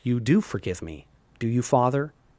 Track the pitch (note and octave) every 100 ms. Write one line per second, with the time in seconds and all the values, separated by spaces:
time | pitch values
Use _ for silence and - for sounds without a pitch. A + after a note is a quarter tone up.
0 | B2 A#2+ A2+ G3 - G2+ - F2+ E2 D2+
1 | _ _ _ _ A2+ A#2+ - C3 B2 C#3
2 | D3+ _ _